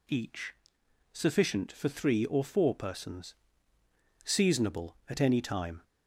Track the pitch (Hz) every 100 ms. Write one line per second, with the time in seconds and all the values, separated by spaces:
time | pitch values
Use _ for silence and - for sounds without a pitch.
0 | _ 139 113 - - _ _ _ _ _
1 | _ - 165 - 190 101 92 - 147 -
2 | 147 110 113 143 135 208 156 - 98 90
3 | - 90 - _ _ _ _ _ _ _
4 | _ _ - - 190 131 107 85 85 _
5 | - 135 139 123 - 101 85 82 _ _